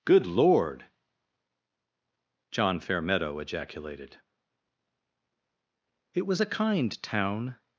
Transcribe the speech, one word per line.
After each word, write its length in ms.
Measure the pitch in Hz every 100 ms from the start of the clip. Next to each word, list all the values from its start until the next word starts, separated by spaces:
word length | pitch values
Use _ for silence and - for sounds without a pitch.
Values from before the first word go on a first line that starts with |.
Good 220 | - 190
Lord!" 600 | 95 90 - 151 80 65 - _ _ _ _ _ _ _ _ _ _ _ _ _ _ _ _
John 300 | - 101 87
Fairmeadow 600 | - 90 82 95 78 73
ejaculated. 760 | 76 85 71 - 76 71 69 - _ _ _ _ _ _ _ _ _ _ _ _ _ _ _ _ _ _ _
It 120 | 180
was 160 | 196 185
a 60 | 208
kind 540 | - 220 202 113 -
town 560 | - 107 98 104 123 123 _